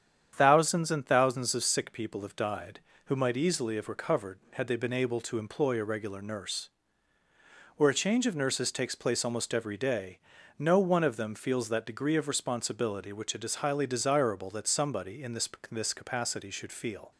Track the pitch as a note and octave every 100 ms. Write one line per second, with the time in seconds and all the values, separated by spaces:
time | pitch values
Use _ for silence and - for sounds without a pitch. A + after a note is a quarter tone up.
0 | _ _ _ - C#3 D3+ D#3+ F3 D#3+ D#3
1 | - B2+ C3 B2+ A#2+ B2 - - - -
2 | G#2+ G2+ G2+ - G#2 G2 F2 - _ -
3 | - C3+ B2+ B2 F3 D#3+ A#2 G#2+ G#2 G#2
4 | - D3+ G2 F#2+ _ - B2 A#2 A#2+ B2+
5 | B2+ A#2 - A#2 G#2+ - C#3 A#2 G#2 G#2+
6 | G#2 G2 G#2 G#2+ F2+ - - _ _ _
7 | _ _ _ _ - - - - D3 C3+
8 | F#3+ A#3 A#3+ D#3 C3+ - B2+ - B2+ -
9 | C3+ A#2+ B2 A#2 - A#2+ G#2+ G2+ C3 A2+
10 | F#2+ F#2 _ - - - D3+ F#3+ F3+ F3
11 | D#3 A2+ G#2+ G#2+ - B2+ A2 A2+ A2+ A2
12 | C#3+ D#3 D3 C3 - A#2+ - A2 A#2 G2+
13 | F#2+ G2+ G#2+ A2 A2 - D3 C#3+ C3+ B2
14 | C3+ D3 B2 F#2+ F#2 G#2+ - - D3 G#2+
15 | F#2 A#2 B2+ A#2 - - - A2+ G#2 -
16 | - B2 A#2+ G#2 G2 - G#2 - A#2+ F#2+
17 | -